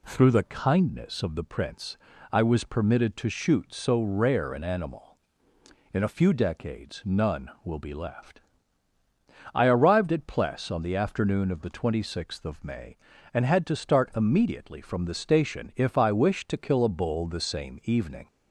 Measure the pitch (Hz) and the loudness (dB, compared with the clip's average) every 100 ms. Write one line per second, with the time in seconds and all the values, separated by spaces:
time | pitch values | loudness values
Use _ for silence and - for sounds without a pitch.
0 | - - 131 117 - - 127 170 180 76 | -12 4 6 6 0 -4 0 2 2 -2
1 | - - 92 78 80 - 92 - - - | -12 -6 -4 -4 -6 -6 -6 -8 -18 -18
2 | - - - 104 113 117 - 120 104 120 | -20 -20 -2 0 4 2 0 0 2 2
3 | 117 - 113 - - 147 - - - 117 | 0 -2 -6 -4 2 0 0 -6 -2 0
4 | 107 98 120 120 69 67 85 90 73 - | 0 0 2 0 -2 -6 -4 -4 -6 -10
5 | - _ _ _ _ _ - _ _ 95 | -20 _ _ _ _ _ -20 _ _ -2
6 | 107 - 180 156 98 82 82 65 - - | -2 2 2 4 0 -2 -10 -12 -16 -10
7 | 98 95 107 76 65 - 92 78 73 73 | -2 2 2 -2 -8 -14 -10 -8 -8 -10
8 | 82 - - - _ _ _ _ _ _ | -10 -12 -20 -20 _ _ _ _ _ _
9 | _ _ _ - - - 127 123 156 214 | _ _ _ -20 -8 2 4 6 6 6
10 | 180 165 - - 82 67 - 85 85 92 | 2 -4 -2 -2 -2 -4 -6 -4 -2 -2
11 | 120 - 104 98 95 90 87 - 120 113 | -2 0 0 2 0 -4 -8 -4 -2 0
12 | 104 - 80 - 80 76 76 62 62 - | -4 -8 -10 -10 -10 -10 -12 -12 -14 -20
13 | _ - - 127 127 185 160 156 - 139 | _ -20 -4 -2 2 2 0 -6 2 2
14 | 131 - 107 165 233 76 - 73 - 92 | 2 0 2 4 2 -2 -12 -16 -8 -4
15 | 87 82 - 156 147 - - - 127 - | -4 -6 2 2 2 -6 -10 -2 0 2
16 | 110 104 160 190 - 151 - 135 117 82 | 2 4 2 0 -6 -8 0 2 2 0
17 | 85 78 85 85 - 78 67 64 - 117 | -2 -2 -4 -6 -6 -6 -8 -10 -2 -2
18 | 82 65 - _ _ | -2 -10 -18 _ _